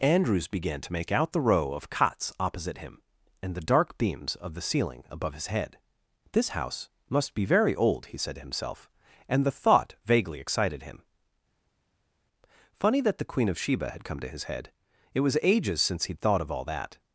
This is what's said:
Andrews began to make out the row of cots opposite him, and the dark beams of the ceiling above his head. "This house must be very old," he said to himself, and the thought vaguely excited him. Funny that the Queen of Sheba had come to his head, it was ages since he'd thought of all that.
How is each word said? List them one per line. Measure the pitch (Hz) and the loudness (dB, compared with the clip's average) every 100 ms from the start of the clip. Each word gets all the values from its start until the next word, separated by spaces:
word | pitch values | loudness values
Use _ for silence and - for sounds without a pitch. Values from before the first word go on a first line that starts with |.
Andrews | 135 180 156 95 80 | 4 4 4 2 0
began | 95 82 71 | -4 -2 -4
to | - | -4
make | 85 85 | -4 0
out | 104 160 | 0 0
the | 170 | 2
row | 123 92 71 | 4 4 4
of | 71 - | -4 -8
cots | - 123 - - - | 0 0 0 -12 -4
opposite | 95 87 85 - | -4 -2 -8 -8
him, | 71 - _ _ _ _ | -12 -16 _ _ _ _
and | 92 | -6
the | 90 80 | -6 2
dark | 135 170 - | 2 2 -2
beams | 110 69 67 | -2 -2 -8
of | - 90 | -8 -8
the | 80 - | -8 -4
ceiling | 151 87 62 - | -2 -2 -4 -14
above | 80 85 | -6 -6
his | 73 - | -6 -4
head. | 107 85 - _ _ _ _ _ | -4 -4 -10 _ _ _ _ _
"This | 226 247 | -2 0
house | - 62 - - _ _ | -4 -6 -8 -14 _ _
must | 135 - | -2 0
be | - | -2
very | 101 190 202 | 2 4 4
old," | - 113 67 - | 4 2 2 -6
he | - | -8
said | - | -8
to | 69 | -8
himself, | 71 - 60 - - _ _ - - | -10 -8 -8 -10 -18 _ _ -20 -2
and | 131 | 2
the | 139 - | 2 2
thought | 226 175 - - | 4 4 4 -14
vaguely | - 117 87 71 | 2 2 2 -8
excited | - - 101 73 | -4 0 0 -2
him. | - - _ _ _ _ _ _ _ _ _ _ _ _ _ _ _ _ _ | -12 -16 _ _ _ _ _ _ _ _ _ _ _ _ _ _ _ _ _
Funny | _ 208 277 | _ 2 4
that | 233 - | 0 0
the | - | -4
Queen | - 107 | 0 2
of | 85 | 0
Sheba | - 117 73 | -2 -2 -2
had | - | -8
come | - 71 | -8 -8
to | 64 | -6
his | 71 | -8
head, | - 64 - _ _ _ _ | -8 -8 -10 _ _ _ _
it | - | 0
was | 143 135 | 2 4
ages | 180 220 120 82 | 4 4 2 0
since | - 87 | 0 -2
he'd | - 85 | -4 0
thought | 110 98 | 2 2
of | 73 | 0
all | 69 | -4
that. | 65 76 - - _ | -4 -6 -8 -14 _